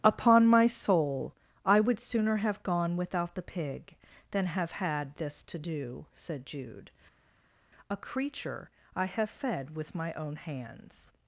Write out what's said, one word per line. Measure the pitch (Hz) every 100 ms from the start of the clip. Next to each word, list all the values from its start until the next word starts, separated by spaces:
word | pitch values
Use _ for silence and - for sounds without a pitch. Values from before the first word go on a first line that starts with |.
"Upon | 214 - 240 226 226
my | 226 233
soul | - - 175 147 135 127 _ _ _
I | - 208
would | 214 247
sooner | - 226 220 214
have | 214 196
gone | - 175 170 175
without | 180 180 175
the | -
pig | 175 180 147 131 - - _ - _
than | 202 185
have | 170 165
had | - 185 151 143 147
this | 151 -
to | - 156
do!" | 160 156 127 135 151
said | - - 143
Jude. | 127 147 127 101 - _ - _ _ _ _ _ _ - _
"A | 202
creature | - 262 285 - 147 120 - _ _ -
I | 185
have | - 214
fed | - 269 160 135 156
with | 151
my | 170 165
own | - 151 151
hands." | - 139 117 - - - - _